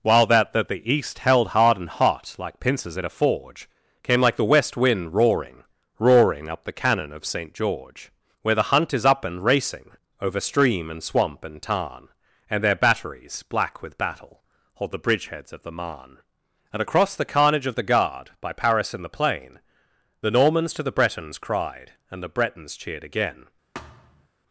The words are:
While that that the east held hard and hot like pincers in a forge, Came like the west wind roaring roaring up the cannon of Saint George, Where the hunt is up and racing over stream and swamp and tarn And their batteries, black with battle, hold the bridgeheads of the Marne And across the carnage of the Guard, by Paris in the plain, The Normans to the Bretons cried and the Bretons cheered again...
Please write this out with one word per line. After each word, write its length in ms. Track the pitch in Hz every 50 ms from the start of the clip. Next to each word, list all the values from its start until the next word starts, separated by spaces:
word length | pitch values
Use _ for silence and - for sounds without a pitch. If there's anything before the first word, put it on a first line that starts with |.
While 240 | _ 110 113 120 117
that 260 | 101 117 113 104 - -
that 140 | 117 104
the 240 | - 101 87 - 113
east 280 | 139 151 - - - -
held 300 | - 127 131 123 113 92
hard 280 | - 107 117 117 113
and 120 | 98 90 80
hot 460 | - - 131 113 76 64 - - - -
like 200 | 90 85 - _
pincers 380 | - 123 143 127 - 90 78
in 80 | 92 85
a 40 | 87
forge, 580 | - - 151 143 104 71 65 65 - - - _ _ _ _ _ _ _ -
Came 180 | - 123 123
like 140 | 127 120 -
the 100 | - 113
west 300 | 104 143 151 127 - -
wind 380 | 120 123 131 113 95 87 80 80
roaring 500 | 104 117 117 101 82 69 - 64 64 _ _ _ _ _ _ _
roaring 520 | _ 110 123 127 123 113 95 80 73 76 80
up 160 | 80 - _
the 60 | -
cannon 420 | - - - 127 117 95 78 71 73
of 100 | 78 -
Saint 300 | - - 90 85 80 _
George, 580 | - 110 104 90 71 65 65 _ - - - _ _ _ _ _ _
Where 140 | _ 110 110
the 160 | 107 - -
hunt 220 | 135 147 165 - 147
is 120 | 120 104
up 180 | 135 135 - -
and 200 | 87 87 90 92
racing 480 | 113 135 143 - - - 69 65 - - _ _ _ _ _
over 200 | 101 98 90 101
stream 500 | - - - 143 139 131 107 87 80 78
and 140 | 80 82 -
swamp 400 | - - 127 104 82 73 - -
and 180 | 80 76 76
tarn 460 | - - 107 95 85 69 64 62 64 _ _ _ _ _ _ _ _ _
And 140 | 110 104 104
their 120 | 104 98
batteries, 680 | 92 123 120 110 - - 78 69 64 64 - - - -
black 340 | _ - 110 98 - _ - -
with 160 | 80 - -
battle, 420 | 104 87 80 - - - - _ _ _ _ _ _ _ _
hold 160 | _ 104 90
the 80 | - 76
bridgeheads 540 | - 120 113 95 - - 82 76 69 - 80
of 80 | 76
the 100 | _ 85
Marne 460 | 82 85 87 85 78 67 65 65 67 _ _ _ _ _ _ _ _ _ _ _ -
And 80 | 104
across 340 | 107 - - 165 196 185 -
the 100 | - 143
carnage 420 | - - 143 147 147 151 147 127
of 80 | 131 117
the 80 | - 104
Guard, 480 | 101 123 113 95 78 67 65 67 - _ _
by 120 | - 87 -
Paris 420 | - - 120 113 110 101 - -
in 80 | 95 87
the 60 | 82
plain, 500 | - - 147 147 101 71 65 65 65 - _ _ _ _ _ _ _ _ _ _ _ _
The 100 | - 107
Normans 420 | 110 123 135 151 160 165 165 165 -
to 100 | - 143
the 80 | 135
Bretons 460 | 107 - 123 110 - - 82 76 73
cried 540 | - - - 110 98 85 76 64 64 65 - _ _ _ _
and 120 | 95 92
the 80 | 90 82
Bretons 460 | _ - 117 107 _ 85 78 71 -
cheered 280 | - - - 80 73 -
again... 480 | 76 - 107 104 85 65 62 - _ _ _ _ _ _ - - - - - _ _ _ _ _ _ _ _ _ _